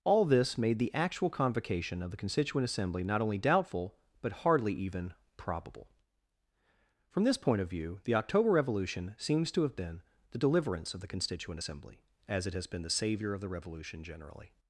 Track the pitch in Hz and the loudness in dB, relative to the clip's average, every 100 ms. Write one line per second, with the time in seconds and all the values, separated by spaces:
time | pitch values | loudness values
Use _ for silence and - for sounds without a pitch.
0 | - 214 175 127 123 - 113 113 123 143 | 4 4 8 6 6 2 2 2 0 0
1 | 180 - 180 - 131 117 - 90 - 87 | -2 0 -2 2 0 0 -2 -2 -2 -4
2 | 90 95 98 - 143 143 123 - 95 87 | -6 -4 -2 0 0 0 0 0 -2 -2
3 | 92 107 110 101 131 180 180 90 92 _ | 0 2 2 2 4 4 2 -4 -6 _
4 | _ _ 123 92 170 160 107 92 95 90 | _ _ -8 0 4 4 4 -2 -4 -4
5 | 90 - _ - - 85 - - - _ | -6 -10 _ -10 -4 -4 -6 -16 -20 _
6 | _ _ _ _ _ _ _ _ _ _ | _ _ _ _ _ _ _ _ _ _
7 | _ - 233 262 - 107 90 87 80 95 | _ 0 2 2 2 2 0 -4 -6 -6
8 | - 110 - 196 226 170 123 104 92 - | 0 0 4 2 6 4 4 0 -2 -4
9 | 90 107 - 151 165 - 147 - 85 85 | -8 -8 0 2 2 2 0 -2 -8 -10
10 | _ _ _ 123 139 170 147 90 80 92 | _ _ _ 0 2 4 2 -4 -4 -10
11 | 95 98 - 87 - 82 - 73 57 - | -6 -6 -4 -6 -6 -8 -8 -10 -14 -20
12 | _ _ - 101 98 92 - 90 82 - | _ _ -4 -2 -2 -4 -6 -8 -4 -2
13 | 110 107 104 98 98 87 85 82 76 80 | 0 -2 -2 -4 -6 -6 -8 -10 -10 -12
14 | 80 80 76 - - _ | -12 -12 -14 -16 -18 _